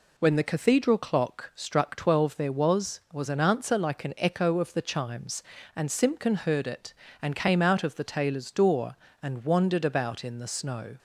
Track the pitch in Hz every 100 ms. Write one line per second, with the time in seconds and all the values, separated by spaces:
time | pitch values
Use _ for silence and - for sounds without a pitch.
0 | _ _ 160 151 147 165 - 262 247 220
1 | - 147 123 - - - - 151 - -
2 | - 156 151 - 143 135 156 190 190 -
3 | _ 147 143 139 165 233 - 226 160 143
4 | 143 - 175 - 175 170 170 170 - 156
5 | 123 120 127 - - - - - 151 -
6 | 247 320 233 202 - 151 131 - - _
7 | - - 147 143 190 180 175 190 160 -
8 | 147 - 143 135 123 - 196 143 117 -
9 | - _ 143 123 123 175 185 175 156 139
10 | 120 117 127 120 120 - 143 120 110 127